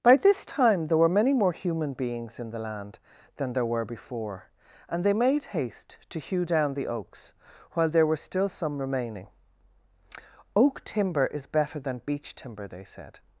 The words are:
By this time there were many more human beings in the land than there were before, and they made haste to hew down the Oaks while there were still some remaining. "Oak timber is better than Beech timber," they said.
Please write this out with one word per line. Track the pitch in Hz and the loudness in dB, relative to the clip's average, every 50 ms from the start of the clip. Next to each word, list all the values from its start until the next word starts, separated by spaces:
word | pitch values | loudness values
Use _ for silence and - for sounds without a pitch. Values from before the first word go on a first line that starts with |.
| - | 8
By | 240 262 | 8 6
this | 277 - 392 392 - - | 8 6 4 4 4 -2
time | - - - 262 233 202 175 160 | -6 0 2 4 4 4 2 2
there | 151 165 | 2 4
were | 160 165 | 4 4
many | 165 180 202 226 262 | 4 4 4 4 4
more | 285 254 208 180 | 2 4 2 2
human | 165 - - 180 165 160 156 143 131 | 2 0 -2 -2 0 0 -2 -4 -2
beings | - 131 123 120 117 117 110 - - | -2 -2 -2 -2 -4 -6 -8 -8 -8
in | 120 113 | -8 -6
the | 110 113 | -6 -6
land | 110 110 107 104 101 104 101 - _ - - - - _ _ | -4 -4 -6 -6 -8 -10 -12 -18 _ -20 -20 -20 -20 _ _
than | - 139 127 120 | -4 -4 -2 0
there | 127 120 | 0 0
were | 117 117 117 113 | 2 0 0 -2
before, | 113 120 107 - - 131 117 110 107 98 92 - _ _ _ _ - - - - - | -4 -6 -10 -10 -8 -6 -6 -4 -6 -6 -8 -12 _ _ _ _ -20 -20 -20 -8 -6
and | - 175 175 | -4 0 2
they | 202 202 | 2 2
made | 214 240 262 285 294 - | 4 2 2 2 0 -2
haste | - - 175 131 117 - - - - - _ - _ | -4 -4 -2 -2 -2 -6 -10 -14 -14 -16 _ -14 _
to | - 160 | -8 -8
hew | - - 196 180 180 | -4 -2 -2 -2 0
down | 160 170 156 151 143 135 | 0 2 2 2 0 -2
the | 139 117 | -4 -4
Oaks | - 117 113 101 _ - - - - _ _ _ - - - - _ - | -4 -4 -6 -6 _ -14 -18 -18 -18 _ _ _ -20 -20 -20 -20 _ -2
while | 170 165 160 | 0 0 4
there | 151 165 160 | 4 4 4
were | 151 156 | 4 4
still | 151 - - - 185 196 196 | 0 0 -2 0 0 0 0
some | - - 175 151 147 143 | 0 -2 -2 -2 -2 -2
remaining. | 135 135 135 131 123 117 110 98 101 - _ _ _ _ _ _ _ _ _ _ _ _ _ _ _ _ - - - - - - - _ _ | -2 -2 -2 -2 -2 -4 -6 -10 -12 -14 _ _ _ _ _ _ _ _ _ _ _ _ _ _ _ _ -14 -14 -14 -20 -20 -20 -20 _ _
"Oak | 202 254 285 - - _ | 4 4 4 2 -2 _
timber | - - 214 196 190 160 147 135 | -4 -2 0 0 0 2 2 0
is | - - 147 131 | 2 0 -6 -8
better | _ - 156 147 - - 151 | _ 0 0 0 0 -4 -6
than | 131 139 127 123 _ | -4 -4 -6 -4 _
Beech | - 147 143 - - - | -4 -4 -4 -4 -8 -10
timber," | - - 127 110 104 101 | -8 -10 -10 -10 -8 -10
they | 98 - 92 98 | -10 -10 -12 -12
said. | - - - 78 65 - - _ _ _ _ | -12 -12 -12 -14 -16 -16 -20 _ _ _ _